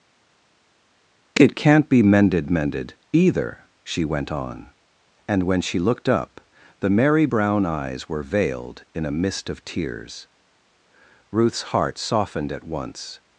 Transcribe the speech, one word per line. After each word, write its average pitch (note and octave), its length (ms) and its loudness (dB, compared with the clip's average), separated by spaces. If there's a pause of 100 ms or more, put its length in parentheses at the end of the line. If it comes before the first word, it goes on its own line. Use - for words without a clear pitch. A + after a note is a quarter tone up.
(1400)
"It C3+ 160 8
can't D3+ 320 4
be B2+ 140 6
mended G2+ 480 4
mended, C#2 460 -2 (160)
either," D3 560 0 (160)
she - 200 -4
went D2 280 -4
on, B1 400 -8 (560)
and G2 160 0
when F#2 180 0
she - 160 -6
looked A2+ 320 -2
up D#2+ 300 -2 (400)
the G2 100 -2
merry D3 380 2
brown G#2 420 0
eyes C2+ 420 -6
were D2+ 140 -4
veiled C2+ 600 -4 (100)
in D#2+ 100 -4
a D2 60 -4
mist F2 380 -4
of D#2 160 -10
tears. A#1 640 -10 (1040)
Ruth's A2+ 420 0
heart D#2 240 -2
softened E2 540 -4
at C2+ 100 -10
once. C#2+ 560 -12 (200)